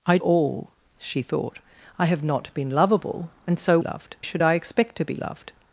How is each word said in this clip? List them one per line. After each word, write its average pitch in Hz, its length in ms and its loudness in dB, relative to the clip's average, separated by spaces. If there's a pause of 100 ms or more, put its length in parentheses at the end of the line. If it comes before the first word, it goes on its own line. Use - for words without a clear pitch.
"I 175 120 6
all," 170 520 0 (280)
she - 240 -6
thought. - 360 -4 (400)
"I 180 60 2
have 160 180 2
not 147 320 -2
been 135 160 -4
lovable, 175 580 2 (180)
and 175 120 0
so 170 200 4
loved - 440 -6
should - 220 -2
I 160 120 4
expect - 420 -2
to 165 80 -2
be - 100 -4
loved?" - 380 -10 (200)